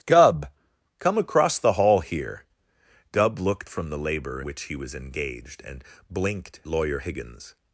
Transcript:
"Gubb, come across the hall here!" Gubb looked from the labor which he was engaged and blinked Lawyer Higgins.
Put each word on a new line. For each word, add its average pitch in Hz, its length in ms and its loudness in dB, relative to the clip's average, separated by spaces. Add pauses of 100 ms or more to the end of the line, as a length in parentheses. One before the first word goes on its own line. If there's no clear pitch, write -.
"Gubb, 127 440 6 (500)
come 190 180 0
across 160 420 2
the 113 140 4
hall 101 260 4
here!" 69 460 -8 (640)
Gubb 110 280 2
looked 95 300 -2
from 80 220 -8
the 73 80 -6
labor 71 460 -6
which 71 200 -10
he 76 120 -8
was 67 180 -10
engaged 65 720 -10
and 67 200 -14 (260)
blinked 95 560 -6
Lawyer 78 340 -2
Higgins. 60 560 -12 (180)